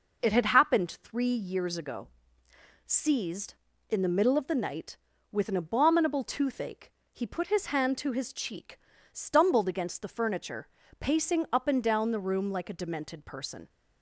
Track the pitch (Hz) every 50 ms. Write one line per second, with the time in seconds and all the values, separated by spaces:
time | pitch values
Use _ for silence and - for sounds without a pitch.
0 | _ _ _ _ - 220 208 240 214 202 226 254 294 - 277 214 175 170 - -
1 | - - - 233 247 247 247 233 202 180 185 190 180 175 175 170 151 135 120 101
2 | 120 - _ _ _ _ _ _ _ _ - - - - - _ _ - - -
3 | - 311 294 254 196 165 170 202 - - - _ _ _ _ _ _ _ 220 196
4 | 185 180 175 190 208 247 269 294 269 - 320 262 190 131 139 160 - - - _
5 | _ _ _ _ _ _ - 208 196 - 190 180 165 160 226 247 285 320 330 339
6 | 320 311 254 277 254 - - - 285 269 - - - - - _ - - _ _
7 | _ _ _ - 247 - - - 349 - 415 403 - - 294 277 254 262 269 -
8 | - 285 233 247 247 - - - - - 226 - - - - _ _ _ _ -
9 | - _ _ - - - - 294 349 381 285 233 190 185 170 190 175 175 - -
10 | - 170 - - 226 220 202 170 - - 131 110 - _ _ _ _ - - _
11 | - 254 302 320 - - 359 330 320 - - 262 - 302 269 262 214 226 220 214
12 | 220 233 226 214 185 190 190 190 196 202 190 185 180 - 190 - 185 165 165 156
13 | 151 - 170 156 - - - 135 - - - 98 80 - _ _ _ _ _ _